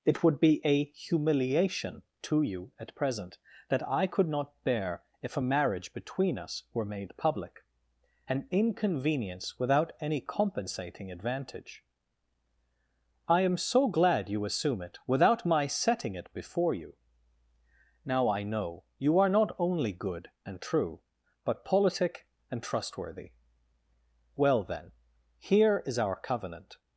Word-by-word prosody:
'It 155 - +2
would 160 -5 +5
be 155 -2 +6
a 145 -1 +4
humiliation 150 +2 0 0.2
to 155 0 +2
you 95 -7 -4
at 115 - -12
present 110 - -3 0.3
that - - 0
I 190 - +2
could 185 -2 +1
not 145 -1 -4
bear 100 -9 -1 0.2
if - - -7
a 140 - 0
marriage 125 -8 +1
between 185 - -1
us 85 -8 -7
were 110 - -2
made 100 -2 -8
public; - - -2 0.6
an 135 +1 -2
inconvenience 155 - 0
without 140 +6 +2
any 150 -3 -2
compensating 95 - -4
advantage.' 120 +9 -7 1.4
'I 170 +2 +6
am 180 -1 +2
so 260 +8 +4
glad 175 - +3
you 105 0 -2
assume 115 - -1
it 90 - -14
without 175 - +5
my 155 -4 +4
setting 220 - 0
it 90 - -11
before - - -1
you! - - -12 1.1
Now 130 -3 +2
I 100 0 0
know 100 -4 -4 0.2
you 150 +6 +4
are 195 0 +6
not 215 +2 +3
only 175 - 0
good 90 -2 -7 0.2
and - - -11
true, - - -1 0.4
but - - -3
politic 190 -2 +2 0.2
and - - -5
trustworthy.' - - -6 1.0
'Well, 140 -7 +4
then, - - -9 0.5
here 210 0 +5
is 125 -2 -3
our 100 -5 +1
covenant. 95 -10 -7
140 Hz, 135 wpm, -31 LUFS, 105-175 Hz, 1.4 s, be